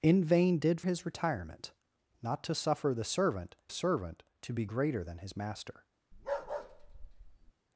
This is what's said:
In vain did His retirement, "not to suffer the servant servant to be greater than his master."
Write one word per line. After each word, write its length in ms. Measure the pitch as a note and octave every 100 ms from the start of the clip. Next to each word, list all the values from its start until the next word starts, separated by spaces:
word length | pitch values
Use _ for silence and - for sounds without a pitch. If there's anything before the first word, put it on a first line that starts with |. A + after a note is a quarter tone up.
In 220 | D#3 F#3+
vain 340 | D#3 F3 F3+ E3+
did 240 | D#3 E3+
His 240 | F#3 F3 E3+
retirement, 640 | - E3 A#2 E2 - - _ _ _ _ _
"not 200 | A#2 D3
to 100 | -
suffer 400 | D#3 D#3 D3+ D3
the 100 | A#2
servant 500 | G#2+ - F#3 G2 E2+ - -
servant 520 | - F3 D3+ F2 E2 _ _
to 100 | -
be 140 | A#2
greater 400 | G#2 A2+ D3+ A#2+
than 160 | E2+ F2
his 160 | G2 G2
master." 500 | G#2 G2+ - - _ _ _ - - C#5+ - D5 - - - - - - - - - _ _